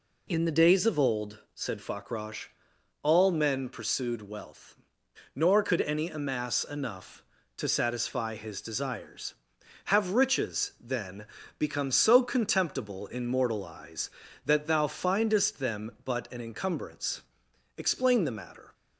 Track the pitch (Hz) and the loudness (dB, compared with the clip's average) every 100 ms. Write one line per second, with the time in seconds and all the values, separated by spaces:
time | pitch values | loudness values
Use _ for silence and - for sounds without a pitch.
0 | _ _ _ 165 165 156 170 185 214 147 | _ _ _ 0 2 6 6 6 4 4
1 | 131 107 104 101 _ - - 107 - 101 | 4 2 -4 -10 _ -8 -6 -6 -6 -8
2 | - 113 107 110 - _ _ _ _ _ | -4 -6 -6 -10 -12 _ _ _ _ _
3 | 151 170 190 165 147 135 127 - 110 - | 4 6 6 4 2 0 -4 -6 -6 -2
4 | 123 117 101 104 80 - - _ _ _ | -2 -4 -6 -8 -10 -16 -20 _ _ _
5 | _ - - - 165 208 208 175 151 151 | _ -20 -14 0 4 4 4 0 0 -2
6 | 165 156 143 127 123 - - 147 127 95 | -4 -4 -4 -4 -4 -4 -4 -4 -6 -6
7 | - - _ _ _ - 139 - 120 117 | -14 -20 _ _ _ -6 -4 0 0 -2
8 | - 127 113 107 107 98 - 107 135 110 | -4 -2 -4 -6 -8 -8 -8 -6 -4 -6
9 | 82 - - - _ _ - - - 208 | -10 -12 -14 -14 _ _ -20 -16 2 2
10 | 180 214 262 - 104 85 - _ 117 127 | 4 2 4 2 -2 -4 -8 _ -4 -4
11 | 92 98 107 - - _ 151 147 135 - | -4 -10 -14 -18 -20 _ -4 -2 0 2
12 | - 254 247 254 220 196 175 139 101 95 | 6 6 6 0 2 0 0 -2 -6 -8
13 | 101 123 120 127 123 107 90 82 78 82 | -6 -4 -2 2 2 0 -6 -12 -12 -8
14 | - - - - 135 147 147 156 147 - | -10 -10 -20 -10 0 0 2 0 0 0
15 | 180 202 226 208 - - 127 104 110 - | 0 2 2 2 0 -2 -4 -4 -8 -8
16 | - 120 - 123 117 110 190 156 92 82 | -4 -4 -4 -8 -8 -4 -2 -2 -6 -8
17 | - - _ _ _ _ _ - 151 - | -8 -8 _ _ _ _ _ -6 -4 0
18 | 254 247 151 107 85 - - _ _ | 4 4 2 -2 -8 -14 -20 _ _